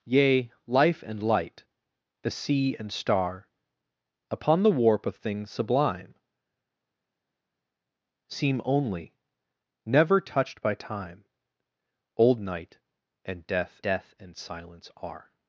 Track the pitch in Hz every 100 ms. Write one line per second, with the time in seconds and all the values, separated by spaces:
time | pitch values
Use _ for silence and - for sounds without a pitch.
0 | - 131 139 131 120 _ - 127 160 165
1 | - 110 107 104 - - _ _ _ _
2 | _ _ - - - 139 135 - 107 -
3 | - 101 90 92 _ _ _ _ _ _
4 | _ _ _ - - 170 214 147 113 107
5 | - - 110 104 104 - 113 127 143 90
6 | 90 _ _ _ _ _ _ _ _ _
7 | _ _ _ _ _ _ _ _ _ _
8 | _ _ _ - 143 131 - 143 131 90
9 | 80 _ _ _ _ _ _ _ - 135
10 | 160 190 - 139 131 - 110 104 - 104
11 | 90 90 _ _ _ _ _ _ _ _
12 | _ - 117 120 98 87 85 _ _ _
13 | _ _ - 90 - 92 85 _ 104 92
14 | - _ 92 85 - 85 87 85 - -
15 | 87 80 - _